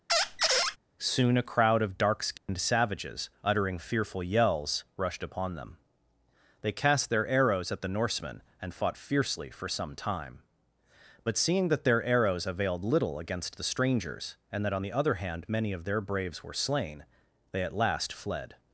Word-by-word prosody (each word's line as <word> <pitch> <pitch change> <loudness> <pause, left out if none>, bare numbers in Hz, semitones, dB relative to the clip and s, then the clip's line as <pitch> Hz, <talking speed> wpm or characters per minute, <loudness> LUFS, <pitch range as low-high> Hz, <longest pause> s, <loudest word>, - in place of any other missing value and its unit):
Soon 125 -1 +4
a 125 - +3
crowd 115 -2 +4
of 95 -4 -2
dark - - +2
skinned 95 -2 -4
savages, 85 - 0
uttering 100 -3 +1
fearful 105 -1 -3
yells, 90 -6 +2
rushed - - -3
upon 95 -2 -5
them. 65 -6 -13 0.8
They 105 -1 -2
cast 145 -2 +3
their 110 -2 +2
arrows 125 -9 +3
at - - -4
the 95 - -4
Norsemen, 105 +4 -2 0.2
and - - -7
fought - - -2
fiercely 140 -1 -1
for - - -8
some 70 - -3
time. - - -6 0.8
But 115 -1 -1
seeing 175 +7 +4
that 150 -1 +1
their 115 -2 +5
arrows 110 -8 +3
availed 95 0 -2
little 155 +11 +1
against 85 0 -6
the - - -10
strangers, 130 - -1
and 105 0 -3
that 100 - 0
on 95 0 -2
the 100 - -6
other 145 +4 +2
hand 85 -4 -6
many 110 -2 -1
of 85 -3 -8
their 100 +4 -1
braves 95 -5 -4
were - - -11
slain, 75 -1 -1 0.5
they - - -2
at - - -4
last - - +1
fled. - - -7
105 Hz, 165 wpm, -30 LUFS, 95-120 Hz, 0.8 s, their